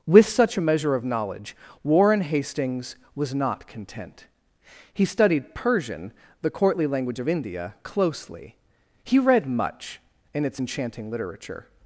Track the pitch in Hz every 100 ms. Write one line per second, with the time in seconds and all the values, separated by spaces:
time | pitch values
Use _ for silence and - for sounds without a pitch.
0 | - 190 220 - 185 - 160 156 147 131
1 | 123 117 104 98 104 - - - 147 160
2 | 202 214 156 151 135 - 131 127 123 -
3 | _ - 139 135 135 98 - 113 98 -
4 | 85 - - _ _ _ _ - - -
5 | 190 - 208 156 127 - 240 233 120 78
6 | 92 _ _ _ 160 - 196 185 147 135
7 | 127 120 127 175 113 87 87 - - 202
8 | 180 147 - 82 - _ _ _ _ _
9 | - 262 262 247 139 120 95 - - -
10 | _ _ _ 147 143 - 127 - 120 113
11 | 107 113 95 - - 82 - _